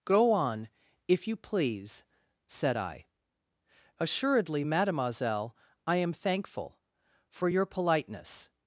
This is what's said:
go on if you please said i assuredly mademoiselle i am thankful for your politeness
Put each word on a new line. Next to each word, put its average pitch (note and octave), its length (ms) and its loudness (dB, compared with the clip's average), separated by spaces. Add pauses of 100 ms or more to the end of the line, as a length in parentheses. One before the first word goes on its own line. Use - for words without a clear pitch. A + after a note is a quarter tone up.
go A3 260 6
on A#2+ 380 0 (380)
if F3+ 200 2
you A3 80 -2
please A2+ 680 -4 (440)
said B2+ 300 -2
i F2 300 -6 (920)
assuredly E3 680 0
mademoiselle B2+ 920 0 (300)
i F3 100 2
am F3 160 0
thankful - 640 -6 (500)
for F3+ 200 -2
your F#3 180 2
politeness D#3+ 840 -2 (160)